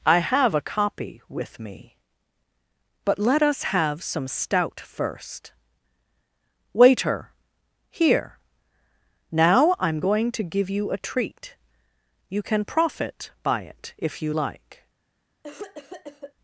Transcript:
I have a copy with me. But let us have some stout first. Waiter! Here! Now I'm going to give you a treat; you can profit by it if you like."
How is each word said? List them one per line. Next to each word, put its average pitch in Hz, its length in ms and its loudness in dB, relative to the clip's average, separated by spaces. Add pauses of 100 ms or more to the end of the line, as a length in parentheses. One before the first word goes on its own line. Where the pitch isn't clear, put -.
I 160 120 6
have 208 380 2
a 147 80 2
copy - 640 -4
with 117 320 -10
me. - 380 -14 (1040)
But - 160 2
let 262 220 2
us 294 220 0
have 160 380 0
some 135 260 -6
stout - 520 -2
first. - 720 -8 (1200)
Waiter! 208 600 6 (580)
Here! 269 480 0 (920)
Now 190 480 4
I'm 156 220 -2
going 208 360 0
to 208 100 -6
give 185 260 -2
you 202 220 -4
a - 80 -4
treat; - 580 -6 (720)
you 196 140 -4
can 214 200 0
profit - 680 -2 (120)
by 117 200 0
it - 340 -16
if - 240 -4
you 151 140 -2
like." - 520 -6 (1600)